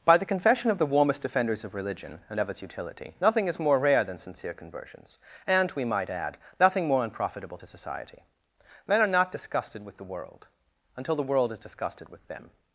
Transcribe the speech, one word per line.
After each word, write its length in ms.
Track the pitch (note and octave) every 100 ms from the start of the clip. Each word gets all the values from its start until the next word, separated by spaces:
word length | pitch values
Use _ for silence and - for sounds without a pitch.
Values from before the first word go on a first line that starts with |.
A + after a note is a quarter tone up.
By 140 | - F3
the 80 |
confession 460 | F#3+ F#3+ A3 A#3+ A#3
of 80 | F#3+
the 80 | D3
warmest 340 | C#3+ D3 C#3
defenders 420 | C3+ C3 A#2 A2
of 120 | G2+
Religion 460 | G2+ G2 F#2+ D2+ D2 _
and 120 | G#2+
of 100 | G2+
its 140 | F#2+
utility, 500 | F#2 - F2 - B1+ -
nothing 260 | G3 A3 F#3+
is 120 | E3
more 180 | D#3 C3+
rare 260 | C#3+ C3+
than 140 | F#2+ F2+
sincere 360 | - F2 F2+
conversions, 680 | E2+ E2+ E2 - - - - - - -
and, 240 | F#3+ F#3
we 120 | C#3+
might 240 | A#2+ G#2 F#2
add, 300 | F2+ D#2 - - _
nothing 300 | F#3 F#3+ D#3+
more 160 | C3+
unprofitable 540 | A2+ - G2+ G#2 F#2
to 120 | F2 -
society. 580 | - - C#2 A#1+ - _ _ _ _ _ - -
Men 120 | G#3+
are 80 | G#3
not 240 | F#3 F#3
disgusted 540 | - - C3+ - G#2 G2+
with 100 | -
the 140 | F#2
world, 400 | F#2 G1+ G1+ - _ _ _ _ -
until 180 | C3 D3+
the 80 |
world 300 | C3+ C3+ A#2+
is 60 | A2
disgusted 500 | - - E2+ - E2
with 180 | F2 _
them. 220 | D#2+ - _ _